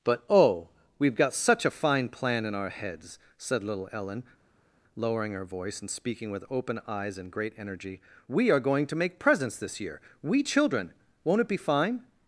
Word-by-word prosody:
But 120 0 +1
oh! 85 - +7 0.3
we've 140 -4 +3
got - - +4
such 240 -2 +4
a - - +4
fine 140 -5 +1
plan 120 -3 -1
in 105 - -4
our 100 -1 -4
heads," - - -10 0.2
said - - -2
little 100 -2 -5
Ellen, 105 +2 -7 0.7
lowering 115 -1 -1
her 95 -1 -7
voice, 95 +2 -7
and 100 - -11
speaking 115 -1 -5
with 100 -1 -7
open 125 -3 -4
eyes 100 -2 -5
and 90 -1 -12
great 110 +2 -4
energy 95 -3 -10 0.3
"we 220 +3 +2
are - - +7
going 140 +2 +1
to 155 - -5
make 175 +2 -1
presents 295 +1 +3
this - - -7
year! - - -9 0.2
we 280 - +3
children 285 0 +2 0.3
won't 230 - +4
it 235 - 0
be 195 - 0
fine? 170 +12 +1
115 Hz, 190 wpm, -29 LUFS, 100-150 Hz, 0.7 s, oh